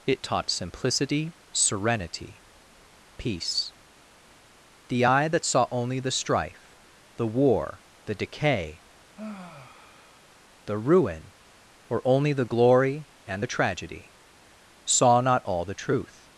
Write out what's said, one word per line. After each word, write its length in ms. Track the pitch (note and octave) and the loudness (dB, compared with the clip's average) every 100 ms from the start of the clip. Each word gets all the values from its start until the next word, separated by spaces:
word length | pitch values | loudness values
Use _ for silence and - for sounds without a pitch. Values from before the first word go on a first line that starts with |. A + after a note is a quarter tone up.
| - | -2
It 160 | C3 | -4
taught 260 | - F#2+ - | -2 -2 -2
simplicity, 800 | - F2+ - C3 - C#3 D3 D#3 - - | -6 -6 -4 -4 -2 -2 -2 -4 -10 -8
serenity, 880 | - - G#2 G#2+ A#2 E2 - - - - - - - - - - - | -2 0 0 0 -2 -4 -12 -14 -18 -20 -20 -20 -20 -20 -20 -20 -8
peace. 540 | - F2 - - - - - - - - - - - - - - - | -6 -6 -4 -4 -6 -12 -20 -20 -20 -20 -20 -20 -20 -20 -20 -20 -4
The 180 | B2 | 2
eye 240 | A#2+ C3 D#3 | 4 4 2
that 160 | D#3+ | 0
saw 220 | - C3+ A#2+ | 2 0 2
only 280 | B2 B2 C3 | -2 -2 -4
the 140 | B2+ | -2
strife, 640 | - - A2+ D#2+ - - - - - - - | -4 0 0 -2 -10 -20 -20 -20 -20 -20 -4
the 100 | A#2 | -2
war, 560 | A2+ C#3 G2 D2 - - - | 2 4 4 0 -10 -20 -16
the 100 | - | -10
decay, 680 | G#2+ G2+ - D3 A#2 D#2 D#2+ - - - - G#3+ G3 F3 D3 B2+ - - - - - - - - - - | -6 -6 -2 -2 -2 -4 -12 -20 -20 -20 -16 -14 -14 -16 -20 -20 -20 -20 -20 -20 -20 -20 -20 -20 -14 -6
the 100 | G#2+ | -4
ruin, 560 | A#2 F#3 A#2+ D#2+ - - - - - - - | 4 4 4 -4 -14 -20 -20 -20 -20 -20 -6
or 120 | A#2 | -2
only 260 | B2+ C3+ D3 | 2 2 2
the 140 | C#3 | 0
glory 640 | A#2 A#2 A#2+ B2+ C3+ D3 D3 - | 0 4 6 6 4 -4 -12 -20
and 180 | - F#2+ | -10 -6
the 60 | B2+ | -6
tragedy, 680 | - B2 F#2 F2 - - - - - - - - - | -2 -2 -2 -10 -14 -18 -20 -20 -20 -20 -20 -20 -14
saw 360 | - - B2+ A#2+ | -2 4 6 6
not 220 | B2+ B2+ | 4 0
all 200 | - F2+ | 0 -4
the 140 | F2 G2 | -4 -6
truth. 460 | - C3 - - - | -2 -2 -2 -16 -20